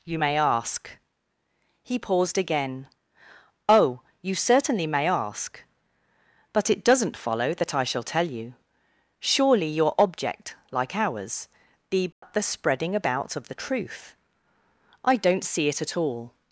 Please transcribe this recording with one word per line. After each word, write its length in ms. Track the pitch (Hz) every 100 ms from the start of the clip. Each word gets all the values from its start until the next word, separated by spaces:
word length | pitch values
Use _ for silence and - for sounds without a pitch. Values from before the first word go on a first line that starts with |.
You 140 | -
may 220 | 160 147 147
ask." 600 | 151 117 - - - - _ _ _ _ _ _ _ _
He 160 | - 247
paused 380 | - 185 180 -
again." 500 | 180 151 135 131 135 _ _ _ - - _ _ -
Oh, 340 | 220 147 123 _ _
you 140 | 185
certainly 520 | 190 - 254 - 220 160
may 200 | 147 156
ask. 560 | 165 107 104 - - _ _ _ _ _ _ _ _ _
But 180 | 214 214
it 140 | -
doesn't 320 | - 262 240 -
follow 380 | - 113 127
that 200 | 175 165
I 100 | 143
shall 200 | 127 127
tell 260 | - 160 170
you."" 240 | 120 117 123 _ _ _ _ _ _
Surely 480 | - - 269 233 156
your 260 | 156 160 -
object, 580 | 202 160 135 - - - _
like 240 | 131 127
ours, 540 | - 202 110 101 - - _ _ _ _
be 160 | 190 180
but 280 | _ -
the 80 | -
Spreading 520 | - - 160 131 165
About 420 | 202 143 127 - 151
of 120 | -
the 60 |
Truth?"" 600 | - - 262 - - - _ _ _ _ _ _ _ _ _
I 120 | - 254
don't 280 | 180 185
see 240 | 185 - 147
it 140 | -
at 140 | 151 180
all. 360 | 156 117 120 _ _